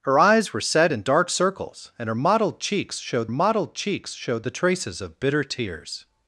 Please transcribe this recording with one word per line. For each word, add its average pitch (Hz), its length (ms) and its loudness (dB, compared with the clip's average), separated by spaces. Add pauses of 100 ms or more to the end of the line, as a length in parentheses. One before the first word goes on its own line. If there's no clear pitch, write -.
Her 135 140 4
eyes 208 340 6
were 110 100 -4
set 160 320 4
in 113 100 -2
dark 151 280 2
circles, - 680 -2
and 113 100 -6
her 113 80 -2
mottled 185 440 2
cheeks - 400 -4
showed 117 300 -2
mottled 180 440 0
cheeks - 400 -6
showed 113 280 -4
the 123 80 -4
traces 175 500 -2
of 90 200 -10
bitter 139 240 0
tears. - 640 -8 (220)